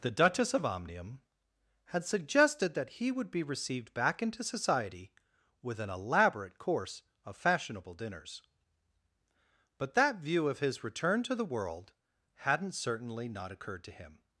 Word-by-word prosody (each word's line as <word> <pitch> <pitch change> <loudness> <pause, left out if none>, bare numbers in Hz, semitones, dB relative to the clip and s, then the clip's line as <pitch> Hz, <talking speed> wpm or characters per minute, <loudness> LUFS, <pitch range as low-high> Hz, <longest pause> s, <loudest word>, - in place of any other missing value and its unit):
The 125 - -1
Duchess 180 - +5
of 270 - +2
Omnium 90 +7 -6 0.6
had 175 0 -3
suggested 210 - +4
that - - -3
he 245 +2 -2
would 255 -6 -4
be 175 -2 -2
received 130 -4 -5
back 135 - +1
into 225 +2 -3
society 105 - -1 0.5
with 120 -3 -7
an 105 -3 -5
elaborate 95 +1 +3
course - - -3 0.2
of - - -14
fashionable 90 -1 0
dinners; 110 +1 -10 1.4
but 135 0 -5
that 275 +2 +6
view 165 -2 0
of 140 - -1
his 140 -3 -2
return 165 - +1
to 250 +2 -2
the 235 -2 -1
world 90 - -6 0.4
hadn't 155 +8 0
certainly 120 -4 -4
not 100 -3 -9
occurred 95 - -11
to - - -14
him. 75 0 -19
135 Hz, 150 wpm, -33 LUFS, -, 1.4 s, that